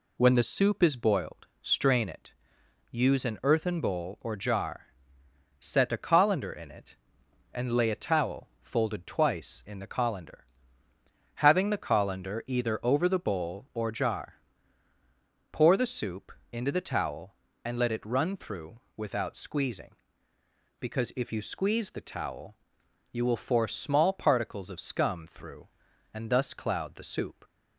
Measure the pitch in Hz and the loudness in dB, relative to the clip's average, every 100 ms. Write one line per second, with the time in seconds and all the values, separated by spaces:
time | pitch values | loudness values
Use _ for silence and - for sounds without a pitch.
0 | _ - 123 123 - - 202 208 165 131 | _ 4 6 6 4 4 2 4 2 4
1 | 110 101 80 - - _ - - 135 123 | 2 2 0 -12 -20 _ -4 0 2 2
2 | 101 78 - _ _ _ _ _ _ 117 | 0 -8 -18 _ _ _ _ _ _ 0
3 | 127 139 123 107 139 160 180 175 123 90 | 4 4 0 -2 2 2 2 0 0 0
4 | 87 - 113 107 123 110 82 - - _ | -4 -6 -6 -4 -2 0 -2 -8 -16 _
5 | _ - _ _ _ _ - 143 123 113 | _ -20 _ _ _ _ 0 2 2 -2
6 | - 170 214 170 98 - 78 - - - | 4 6 6 0 -4 -8 -12 -14 -20 -20
7 | _ _ _ _ _ - 127 120 113 107 | _ _ _ _ _ -4 0 2 2 0
8 | - 160 113 69 - _ - 117 110 87 | 0 0 0 -6 -12 _ -2 0 0 -4
9 | - - 151 90 - - - 104 95 - | -6 0 0 0 -8 -12 -10 -12 -6 -2
10 | 120 98 80 - _ _ _ _ _ _ | -2 -2 -12 -18 _ _ _ _ _ _
11 | _ _ _ - 147 160 202 208 - 110 | _ _ _ 4 6 6 2 -4 2 2
12 | 101 95 95 107 - 127 113 110 120 143 | 2 -2 -4 -6 -2 -2 0 0 2 2
13 | 175 180 - 95 85 95 - 117 113 107 | 2 0 0 0 -2 -6 -8 -4 -4 -2
14 | 127 92 - _ _ _ _ _ _ _ | -2 -2 -8 _ _ _ _ _ _ _
15 | _ _ _ _ _ - 156 196 247 - | _ _ _ _ _ 4 6 6 2 -2
16 | 101 90 - - _ 117 127 165 - 120 | -4 -6 -12 -20 _ -6 -4 -4 -2 -2
17 | 82 73 95 _ _ _ 120 120 120 110 | -2 -4 -12 _ _ _ -8 -2 0 -2
18 | 107 127 170 196 - 95 80 113 _ - | -2 -2 -2 -6 -8 -8 -8 -16 _ -10
19 | 107 104 92 - - 147 135 95 58 _ | -6 -4 -4 -6 -6 -2 -2 -6 -14 _
20 | _ _ _ _ _ _ _ _ 123 - | _ _ _ _ _ _ _ _ -6 -2
21 | 120 - 120 110 - - 196 226 208 107 | -2 -4 -4 -4 -6 -2 0 0 -4 -8
22 | - - 76 65 90 - _ _ _ _ | -10 -6 -6 -8 -14 -18 _ _ _ _
23 | _ 120 120 117 - 120 110 - - 143 | _ -2 0 -2 2 0 2 -2 0 2
24 | 175 - 156 127 113 104 92 92 - - | 2 2 2 2 0 -8 -8 -6 -4 0
25 | 135 90 80 - 82 76 - _ _ _ | -2 -2 -10 -14 -14 -14 -18 _ _ _
26 | _ 110 110 123 - - 117 90 76 - | _ -10 0 2 2 -4 -2 -2 -4 -8
27 | - - 92 - - _ _ | -4 -2 -2 -8 -20 _ _